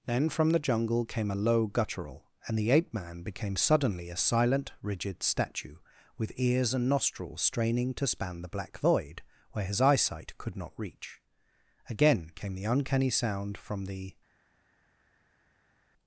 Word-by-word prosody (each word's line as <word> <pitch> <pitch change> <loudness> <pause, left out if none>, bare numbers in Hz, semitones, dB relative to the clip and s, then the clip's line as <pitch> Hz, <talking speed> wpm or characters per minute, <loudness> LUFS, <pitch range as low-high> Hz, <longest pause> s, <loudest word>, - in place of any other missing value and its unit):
Then 130 +6 +1
from 160 0 +2
the 165 +1 +4
jungle 115 -4 +1
came 110 -2 -3
a 100 0 -2
low 115 0 +3
guttural, 100 - -4 0.2
and 110 - -1
the 110 +2 +1
ape 155 0 +4
man 85 -5 -7
became 100 +2 -5
suddenly 105 - +3
a 85 - -10
silent, 120 +7 +3
rigid 100 -2 -5
statue, - - -1 0.4
with 110 - -4
ears 125 -1 +2
and 125 -1 +1
nostrils 140 -1 0
straining 120 +2 +2
to 140 - -2
span 90 -7 -2
the 90 - -9
black - - -8
void - - +1 0.3
where 105 -2 -3
his 100 +5 -1
eyesight 135 -1 +3
could - - -8
not - - -8
reach. - - -10 0.7
Again 115 - +3
came 100 -2 -7
the 95 - -8
uncanny 135 +3 +1
sound 100 -5 -1
from 100 0 -7
the 95 -1 -9
115 Hz, 155 wpm, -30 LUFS, 100-130 Hz, 0.7 s, the